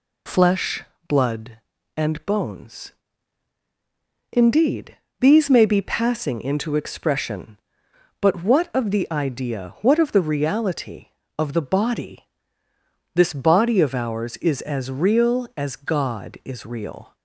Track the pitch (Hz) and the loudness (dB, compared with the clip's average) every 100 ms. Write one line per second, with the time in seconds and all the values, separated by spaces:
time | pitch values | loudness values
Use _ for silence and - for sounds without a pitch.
0 | _ _ - - 180 185 - - - _ | _ _ -4 2 2 2 -4 -8 -12 _
1 | _ 143 123 113 113 110 _ _ _ - | _ 0 0 -4 -10 -18 _ _ _ -4
2 | 156 156 - 208 131 95 113 - - _ | -4 -4 -4 -2 -4 -8 -14 -16 -18 _
3 | _ _ _ _ _ _ _ _ _ _ | _ _ _ _ _ _ _ _ _ _
4 | _ _ _ 240 233 294 311 117 - - | _ _ _ 2 4 4 2 -2 -8 -20
5 | _ _ 262 311 294 254 214 202 - - | _ _ 6 6 6 6 6 2 0 -2
6 | 233 233 - 117 131 143 156 151 147 - | -2 -2 -4 -4 -2 -4 -2 -4 -4 -4
7 | 160 139 - 98 - 107 _ _ _ _ | -2 -2 -4 -8 -10 -20 _ _ _ _
8 | _ _ 202 170 180 277 349 269 220 202 | _ _ 0 0 0 2 2 -4 0 -2
9 | - 151 139 123 127 107 90 - 226 311 | -2 -2 -4 -4 -6 -6 -8 -2 2 2
10 | 311 196 151 151 151 208 214 - - 80 | 4 2 0 0 0 -2 -4 -4 -10 -14
11 | - _ _ - 151 156 139 190 226 202 | -16 _ _ -6 -2 -2 0 0 0 -2
12 | 98 - _ _ _ _ _ _ _ _ | -6 -14 _ _ _ _ _ _ _ _
13 | _ 165 170 139 160 175 233 220 143 127 | _ 0 2 2 4 4 4 2 2 0
14 | 117 113 117 - 170 139 - 139 127 131 | -4 -4 -6 -2 -2 -2 -4 -6 -6 -2
15 | 185 226 240 247 240 - 143 - - 151 | 2 2 2 0 -4 -6 -6 -6 -4 -2
16 | 135 110 101 - - 123 113 117 95 - | -2 -4 -10 -12 -12 -12 -8 -8 -8 -10
17 | - _ | -18 _